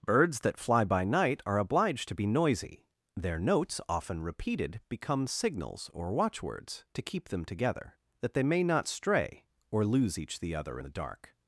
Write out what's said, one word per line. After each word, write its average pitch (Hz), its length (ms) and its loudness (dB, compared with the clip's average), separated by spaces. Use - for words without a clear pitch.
Birds 131 360 4
that - 180 0
fly 117 260 4
by 92 200 4
night 143 420 2
are 101 140 2
obliged 147 480 2
to - 80 -6
be 101 100 0
noisy; 127 600 0
their 87 220 -2
notes 120 500 0
often 85 340 -2
repeated 98 680 -4
become 135 380 -2
signals 113 680 -4
or 87 200 -4
watchwords 117 800 -4
to - 80 -4
keep - 280 -8
them 87 160 -2
together, 104 520 -4
that 120 120 -2
they 135 100 2
may 165 200 4
not 170 240 2
stray - 580 0
or 107 160 2
lose 113 320 4
each 78 220 -6
the 82 160 -2
other 71 260 -4
the 69 80 -10
dark. - 440 -8